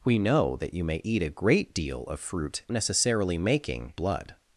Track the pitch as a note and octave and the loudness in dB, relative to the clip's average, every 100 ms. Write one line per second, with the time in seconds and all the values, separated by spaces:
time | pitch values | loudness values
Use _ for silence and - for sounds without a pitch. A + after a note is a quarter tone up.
0 | C3 A#2 G2+ D3+ C#2+ C2 D2+ F2 E2 D#2+ | 4 4 4 4 2 0 -4 -2 0 0
1 | G#2+ A2 D#2+ - G2 F3 - - D2 B1 | 0 0 0 0 4 4 2 -4 -4 -6
2 | A#1+ D2+ - F2+ D2 - - A2+ - G2 | -6 -8 -6 -4 -4 -6 -4 -4 0 0
3 | B2 A2+ F#2 E2+ F#2+ D3 - A#1+ A#1+ - | 2 2 0 0 0 0 -2 -8 -8 -4
4 | F2+ E2+ - - _ | -2 -2 -8 -20 _